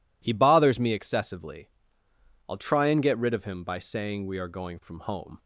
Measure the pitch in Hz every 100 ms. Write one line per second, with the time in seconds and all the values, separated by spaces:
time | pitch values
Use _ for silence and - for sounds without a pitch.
0 | _ _ - 107 135 160 147 120 120 104
1 | - 117 101 92 80 73 - _ _ _
2 | _ _ _ _ - 98 - 147 147 151
3 | 143 113 120 113 104 92 87 90 - 110
4 | 104 101 95 95 90 92 90 85 - 85
5 | - 95 - -